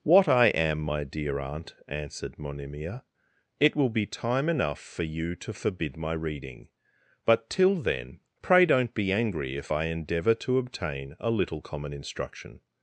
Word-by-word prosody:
'What 185 +5 +7
I 120 -1 +7
am, 80 -5 +2
my 75 -1 -2
dear 70 0 -3
aunt,' 75 +4 -7
answered 75 0 -6
Monimia, 75 - -7 0.6
'it 150 +1 +5
will 140 -5 +3
be 110 -2 0
time 130 +6 -1
enough 80 - 0
for - - -6
you 80 +2 -3
to 110 - -8
forbid 85 -8 -3
my 80 0 -3
reading, 75 -6 -6 0.6
but 115 0 +4
till 190 +1 +5
then, 65 - -3 0.2
pray 180 0 +7
don't 125 -7 +3
be 100 -3 0
angry 90 - 0
if 70 - -5
I 75 +1 +1
endeavour 80 +6 +1
to 125 +3 0
obtain 70 - -4
a 115 - -1
little 80 -9 0
common 75 -1 -7
instruction.' 70 - -8
80 Hz, 165 wpm, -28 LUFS, 75-115 Hz, 0.6 s, What